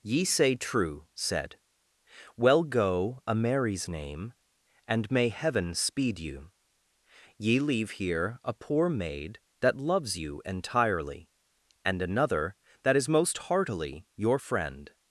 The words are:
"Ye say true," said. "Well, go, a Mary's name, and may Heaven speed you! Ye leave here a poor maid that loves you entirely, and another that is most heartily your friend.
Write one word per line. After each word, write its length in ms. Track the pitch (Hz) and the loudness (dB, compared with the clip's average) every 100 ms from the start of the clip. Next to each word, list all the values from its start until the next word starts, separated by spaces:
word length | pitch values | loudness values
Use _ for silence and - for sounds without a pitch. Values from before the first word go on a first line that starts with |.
"Ye 220 | 107 139 | 0 0
say 300 | 185 - 135 | 0 2 2
true," 500 | 127 - 123 82 73 - | 2 -2 0 0 -4 -14
said. 440 | - - 87 71 - _ _ _ _ _ - - | -8 -4 -2 -4 -14 _ _ _ _ _ -20 -20
"Well, 280 | - 120 151 | 4 6 6
go, 580 | 160 127 98 90 101 131 - | 4 2 2 2 0 -4 -2
a 80 | |
Mary's 520 | 110 117 135 117 92 - | 0 2 0 0 -2 -6
name, 460 | 80 73 73 110 - _ _ _ _ - | -8 -8 -8 -10 -14 _ _ _ _ -4
and 240 | 113 104 | -2 0
may 180 | 127 120 | 2 2
Heaven 460 | 101 160 117 87 | 0 0 0 -2
speed 440 | 85 - - 131 87 | -2 -4 0 -2 -2
you! 340 | 80 67 73 _ _ _ _ _ _ - - _ | -8 -10 -16 _ _ _ _ _ _ -20 -20 _
Ye 220 | 107 127 | 2 2
leave 320 | 147 117 107 | 2 0 -2
here 460 | - 92 82 92 120 | -4 -2 0 -2 -4
a 80 | 127 | -8
poor 360 | - - 151 175 | -8 -2 2 2
maid 520 | 135 82 73 78 113 _ _ | 0 -4 -6 -10 -14 _ _
that 160 | 127 131 | 0 2
loves 400 | 143 190 123 90 | 0 -2 -2 -6
you 240 | 78 71 | -6 -8
entirely, 840 | - 92 - 123 113 90 71 71 - _ _ _ _ _ | -6 -6 -2 2 2 0 -4 -10 -16 _ _ _ _ _
and 180 | 95 92 | -4 -2
another 540 | 90 107 147 80 82 - _ _ | 0 0 2 0 -2 -8 _ _
that 140 | 131 135 | 2 2
is 120 | 135 | 4
most 280 | 156 175 - | 2 2 -4
heartily 720 | - 185 190 92 76 69 - | -2 0 0 -4 -6 -8 -16
your 240 | - 107 135 | -2 0 0
friend. 560 | - 113 76 69 71 _ _ | 0 -4 -4 -8 -18 _ _